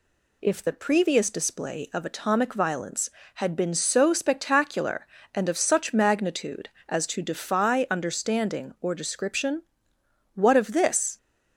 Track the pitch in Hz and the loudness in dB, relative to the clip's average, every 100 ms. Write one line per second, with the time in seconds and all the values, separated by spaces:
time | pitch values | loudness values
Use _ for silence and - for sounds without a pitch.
0 | _ _ _ _ 208 190 - - - 311 | _ _ _ _ -4 -2 -6 -6 2 2
1 | 359 269 - 170 - - 151 151 - 175 | 4 4 2 -2 -6 -4 -8 -8 -8 -8
2 | 175 - 214 220 247 226 165 143 107 - | -8 -6 0 0 0 0 0 0 -6 -6
3 | - - - - 185 165 175 170 - 247 | -8 -10 -20 -4 -4 0 -2 0 0 4
4 | 302 339 - 269 - 277 294 - 147 - | 4 4 0 -2 2 2 2 -4 -4 -6
5 | - - - - 180 165 - 320 - 220 | -10 -20 -8 -2 -2 0 2 2 2 2
6 | 208 208 185 - 151 - - _ - 165 | 4 2 -2 -4 -8 -10 -14 _ -4 -4
7 | 156 - 170 160 - 185 214 262 - 180 | -2 -4 -6 -6 -2 0 2 0 0 -2
8 | 170 - - 220 214 151 131 - 180 170 | -2 -4 -2 -2 -2 -4 -10 -8 -6 -4
9 | 156 - 196 - 277 311 _ _ _ _ | -8 -6 -4 -2 -2 -4 _ _ _ _
10 | _ _ _ - 208 269 214 277 359 - | _ _ _ 4 6 6 4 0 2 0
11 | - - _ _ _ | -4 -8 _ _ _